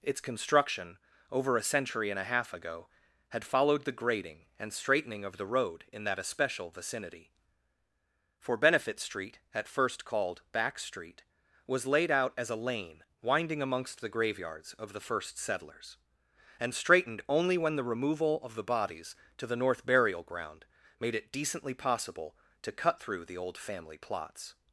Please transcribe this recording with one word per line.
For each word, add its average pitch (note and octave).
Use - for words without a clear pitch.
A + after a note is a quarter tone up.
Its -
construction, A2
over C3
a G#2+
century A#2
and G2
a F#2+
half B2
ago, E2+
had A2+
followed C#3+
the C#3
grading G2
and G#2+
straightening B2+
of F#2+
the G2+
road G2+
in G#2+
that G2
especial F#2+
vicinity; F2+
for A#2+
Benefit D3
Street -
at G#2+
first -
called F#2+
Back A#2
Street -
was B2+
laid D3+
out C3+
as A#2+
a A2+
lane A2
winding D3+
amongst C3
the A2+
graveyards F#2+
of G#2
the G#2
first -
settlers, -
and A#2+
straightened A#2+
only F3
when D#3+
the C#3
removal D3
of A#2
the A2
bodies F#2+
to -
the A#2+
North B2
Burial A2
Ground D#2+
made A#2
it A2
decently C#3+
possible A2+
to A2
cut -
through F2
the F2+
old F2+
family E2
plots. -